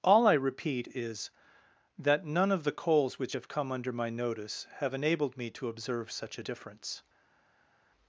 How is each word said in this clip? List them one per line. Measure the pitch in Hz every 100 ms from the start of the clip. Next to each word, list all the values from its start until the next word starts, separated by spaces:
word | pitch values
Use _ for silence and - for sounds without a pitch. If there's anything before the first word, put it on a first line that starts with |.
All | 180 214
I | 233
repeat | 151 135 131 156 127 120
is, | 131 117 107 - _ _ - _ _ _ -
that | 139 151
none | 170 160 196
of | 185
the | 147
coals | - - 156 131 -
which | 127
have | 131 -
come | 151 139
under | 127 123
my | 120 117
notice | 117 120 110 104 - - -
have | 139
enabled | 135 151 165 143
me | - 117
to | - 123
observe | 113 120 120 110
such | - 110 -
a |
difference. | 104 120 107 104 - - _ _ _ _ _ _ _ _ _ _